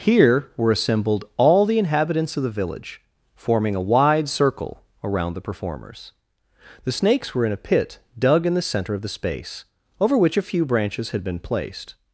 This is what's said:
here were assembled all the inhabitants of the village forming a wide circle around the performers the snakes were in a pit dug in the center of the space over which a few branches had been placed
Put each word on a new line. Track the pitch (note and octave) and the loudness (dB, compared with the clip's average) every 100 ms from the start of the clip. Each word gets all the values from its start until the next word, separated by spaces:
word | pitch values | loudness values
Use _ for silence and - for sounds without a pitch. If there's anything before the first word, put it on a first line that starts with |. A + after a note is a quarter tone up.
here | - A#3 C3 B2+ C#3 - | 4 6 6 4 -2 -2
were | A2+ | 0
assembled | G#2+ - A2 G#2 G#2+ - - | 2 2 0 2 -2 -2 2
all | C3+ F#3 G#3 | 4 6 4
the | A3+ | 0
inhabitants | F#3 D3+ D#3 D#3+ D#3+ | 0 0 0 -2 -2
of | - | -4
the | B2+ G#2 | -4 -2
village | F2+ - - - _ _ _ | -4 -6 -12 -18 _ _ _
forming | _ - A2+ G#2+ | _ 0 0 2
a | F#2+ F#2+ | -2 2
wide | A#2+ D3 D#3 D3 | 4 4 2 -2
circle | - C#3 - - - _ _ | 0 0 0 -10 -12 _ _
around | G#2 G2 E2+ | -4 -2 -2
the | F2 - | -4 -8
performers | G2+ F#2+ C#2+ G#1+ - - _ _ _ _ _ - - | -8 -8 -8 -12 -18 -20 _ _ _ _ _ -20 -10
the | - | -8
snakes | - G3 C4+ - | 0 2 0 0
were | B2+ | -2
in | A2+ | 0
a | G2+ | -2
pit | - E3+ - - _ A2+ | 0 0 0 -10 _ 0
dug | B2+ D#3+ E3+ | 2 4 2
in | |
the | F3 | -2
center | - G2+ F2+ | -2 -4 -4
of | G2+ | -4
the | G#2 | -6
space | - F#2 C2+ - - - _ _ _ | -6 -6 -6 -10 -18 -20 _ _ _
over | A3 C4+ | 0 2
which | E3+ - | 2 0
a | - | -2
few | F3+ | -2
branches | D3+ A#2+ G#2 - A2+ | 0 0 0 -4 -6
had | G#2+ | -6
been | F#2 F2+ | -4 -6
placed | - A2 D2+ - - - _ | -4 -6 -6 -12 -18 -20 _